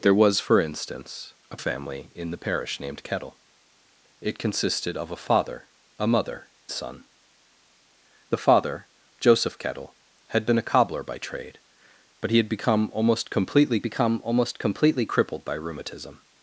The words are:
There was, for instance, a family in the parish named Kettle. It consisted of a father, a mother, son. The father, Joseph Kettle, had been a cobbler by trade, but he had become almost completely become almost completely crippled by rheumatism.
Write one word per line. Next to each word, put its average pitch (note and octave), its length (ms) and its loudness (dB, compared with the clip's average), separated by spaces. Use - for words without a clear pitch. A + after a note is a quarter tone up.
There G2 140 6
was, G#2 240 6
for A2 200 4
instance, - 760 -6
a - 60 -10
family C#2 580 -6
in E2+ 160 -8
the E2+ 80 -6
parish D2+ 420 -4
named C#2+ 220 -8
Kettle. - 360 -8
It G#2 160 -4
consisted F#2 580 -2
of D#2+ 140 -6
a F2 60 -6
father, C#2 480 0
a G#2+ 80 0
mother, G#2+ 440 0
son. B1+ 320 -10
The - 80 0
father, F#2+ 500 2
Joseph - 380 4
Kettle, C2+ 380 -8
had A2 180 -2
been A#2 120 2
a A2+ 100 -2
cobbler E2+ 360 2
by - 140 -8
trade, - 420 -10
but G#2 100 -2
he A2+ 60 4
had G#2+ 100 4
become G#2+ 460 0
almost A2+ 360 0
completely A#2 520 2
become A2+ 440 0
almost A#2 340 0
completely B2 500 0
crippled - 400 -2
by C#2+ 80 -2
rheumatism. D2 680 -10